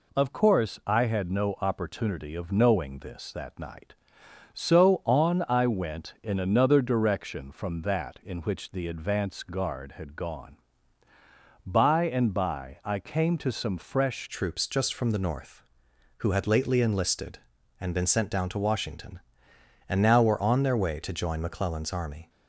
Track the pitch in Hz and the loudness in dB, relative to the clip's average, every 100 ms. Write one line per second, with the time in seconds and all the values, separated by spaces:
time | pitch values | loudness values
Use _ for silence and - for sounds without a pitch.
0 | _ - 139 - 214 160 110 - - 110 | _ 0 0 4 4 6 2 -4 0 2
1 | 123 110 90 98 104 - 98 - 85 - | 2 0 0 0 0 0 -2 -2 -6 -4
2 | 110 85 73 82 85 98 120 104 69 67 | -4 -2 -6 -8 -2 4 6 4 0 -8
3 | 80 - - - 65 - 71 - - - | -12 -12 -12 -10 -10 -10 -12 -14 -20 -20
4 | _ _ - - - - - 170 190 190 | _ _ -20 -20 -20 -12 4 6 6 4
5 | - 131 165 180 - 123 123 98 82 82 | 2 2 4 0 0 2 2 0 -2 -6
6 | - - 107 95 92 110 131 147 123 117 | -10 -12 -4 -2 2 4 6 4 4 0
7 | 110 98 - 85 67 - 92 85 92 95 | 2 0 -4 -10 -12 -8 -6 -4 -2 -2
8 | 65 - - 90 92 95 - 92 85 85 | -4 -12 -8 -4 -4 -4 -6 -6 -6 -4
9 | 82 104 101 - - 92 90 67 71 - | -2 -2 -2 -6 -8 -4 -4 -4 -10 -12
10 | 76 73 85 73 55 69 _ _ _ _ | -14 -6 -6 -6 -12 -20 _ _ _ _
11 | _ - _ - - _ - 92 131 160 | _ -20 _ -20 -20 _ 0 4 6 4
12 | 170 127 117 95 92 73 65 - 104 104 | 2 2 2 2 0 -2 -8 -10 -6 -6
13 | - 156 165 170 131 - 113 90 - 135 | -4 0 0 0 -2 -4 -4 -4 -2 -2
14 | 135 - - - 92 - - 135 - - | 0 -4 -12 -4 -4 -4 -4 -2 -4 -2
15 | 120 104 90 69 - - _ _ _ _ | -2 0 -2 -4 -10 -20 _ _ _ _
16 | _ _ 110 92 104 113 127 127 117 98 | _ _ 0 0 2 2 2 2 2 2
17 | 90 - - - _ _ _ _ 92 87 | 0 -4 -8 -12 _ _ _ _ -2 0
18 | 90 117 104 98 92 101 104 107 - 78 | 0 0 0 -2 -2 -2 0 -2 -4 -10
19 | - 85 _ _ _ - _ _ - 95 | -14 -16 _ _ _ -20 _ _ -2 2
20 | 107 120 113 107 104 127 135 123 90 76 | 6 6 4 2 2 2 2 0 0 -2
21 | - 85 87 80 82 - 92 82 80 90 | -6 -4 -2 -2 -4 -4 -4 -4 -4 -6
22 | 80 76 - _ | -6 -10 -16 _